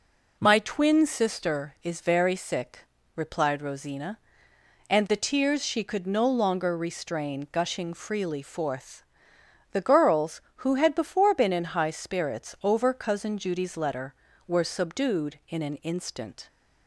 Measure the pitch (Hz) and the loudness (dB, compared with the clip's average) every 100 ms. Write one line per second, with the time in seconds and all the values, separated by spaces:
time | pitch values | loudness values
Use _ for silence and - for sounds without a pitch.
0 | _ _ _ _ - 214 214 - 302 311 | _ _ _ _ 4 4 2 2 4 6
1 | 311 - 226 - 175 147 143 _ 175 170 | 4 2 -2 0 -4 -4 -6 _ -8 -4
2 | - 175 180 185 - 139 120 - _ _ | 2 4 4 0 -4 -4 -4 -14 _ _
3 | _ - 156 - 147 143 147 139 143 139 | _ -8 -6 0 0 0 -6 -8 -8 -8
4 | 160 220 _ _ _ _ _ _ _ 202 | -8 -10 _ _ _ _ _ _ _ 0
5 | 208 208 - 285 277 294 - 233 202 208 | 2 0 0 0 2 0 -2 -4 -4 -6
6 | 180 208 247 247 196 185 180 170 170 - | -2 0 2 2 2 2 -2 -2 -4 -6
7 | - 165 147 139 143 170 170 - 170 170 | -6 -4 -4 -6 -4 -2 -2 -4 -6 -8
8 | - 214 185 147 143 - 151 131 - - | -6 -4 -2 -4 -8 -4 -4 -4 -10 -20
9 | _ _ _ _ _ _ _ 196 185 294 | _ _ _ _ _ _ _ -4 6 6
10 | 277 156 156 - _ _ 262 262 320 311 | 8 4 0 -8 _ _ -2 2 2 2
11 | 302 - 415 359 208 175 170 180 156 156 | -2 4 4 4 2 0 -2 -2 -2 -4
12 | - 185 147 113 - - 196 214 254 262 | -6 -2 -2 -4 -10 -4 0 2 2 0
13 | - 202 214 208 185 175 185 165 151 127 | -4 -2 -2 -4 -2 -2 -4 -2 -4 -4
14 | 135 _ _ _ - 175 165 - 170 - | -10 _ _ _ -2 0 0 -2 -4 0
15 | 269 185 147 - _ 165 147 147 156 175 | 0 0 -2 -8 _ -4 -4 -4 -4 -6
16 | - - 107 - - _ _ _ | -6 -10 -10 -12 -20 _ _ _